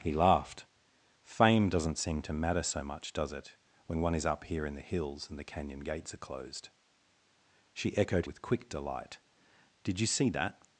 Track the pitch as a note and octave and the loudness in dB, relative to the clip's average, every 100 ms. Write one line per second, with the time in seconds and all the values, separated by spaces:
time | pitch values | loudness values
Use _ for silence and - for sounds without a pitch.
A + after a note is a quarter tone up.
0 | E2+ D2+ F2+ D#2+ D2 - - _ _ _ | 0 6 6 6 2 -14 -18 _ _ _
1 | _ _ - - A2+ A2 G2+ F2+ D#2+ D#2 | _ _ -20 4 6 8 4 2 0 -2
2 | - D#2 D2+ D#2 D#2+ F2 D#2+ D#2+ C#2+ D2+ | -2 -4 -4 -2 0 0 -2 -4 -6 -10
3 | - - D2 C#2+ - - _ _ - E2 | -8 -4 -4 -6 -12 -20 _ _ -6 0
4 | E2+ E2 D#2 D2 - E2 D2+ C#2+ - F2+ | 2 2 0 -2 -4 -4 -4 -8 -6 -4
5 | D2 D2 - D2 D2 - D2 C#2 D2 D#2 | -4 -6 -12 -12 -10 -8 -8 -8 -6 -6
6 | - - - C2 C2 - - _ _ _ | -8 -14 -10 -10 -10 -14 -16 _ _ _
7 | _ _ _ _ _ _ _ - A2+ - | _ _ _ _ _ _ _ -4 0 2
8 | G2 F#2 D#2 - - A#2+ - D2+ C#2+ B1+ | 4 2 0 -8 -2 -2 -2 -6 -6 -6
9 | A#1 - _ _ _ _ _ _ - F#2+ | -10 -18 _ _ _ _ _ _ -4 0
10 | A2 - C3+ D#2+ F#2 - _ | 0 4 2 2 -2 -4 _